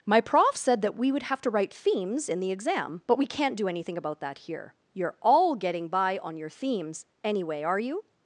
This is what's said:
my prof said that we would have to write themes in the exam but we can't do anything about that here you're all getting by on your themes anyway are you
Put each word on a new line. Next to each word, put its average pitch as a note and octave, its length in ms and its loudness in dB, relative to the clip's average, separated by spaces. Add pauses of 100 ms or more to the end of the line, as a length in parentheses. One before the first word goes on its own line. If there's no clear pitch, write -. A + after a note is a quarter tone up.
my A3 160 6
prof G4 340 4
said B3 260 2
that G3+ 140 -2
we C4 160 0
would C4+ 120 -2
have - 180 -4
to C4 80 -2
write G#3 240 0
themes B3+ 540 -2
in F3 120 -2
the F#3 120 -2
exam F#3+ 560 -4
but B3 100 6
we C#4 100 2
can't C#4+ 280 -2
do G3+ 120 -2
anything F3 300 -4
about D#3 220 -6
that C#3 200 -8
here - 340 -10 (200)
you're F3 280 -4
all D#4 340 6
getting F3 320 -4
by F#3+ 360 0
on E3 140 -10
your D#3 120 -10
themes F3+ 560 -6 (180)
anyway E3+ 400 -2
are F3+ 160 0
you C#4 240 -4 (220)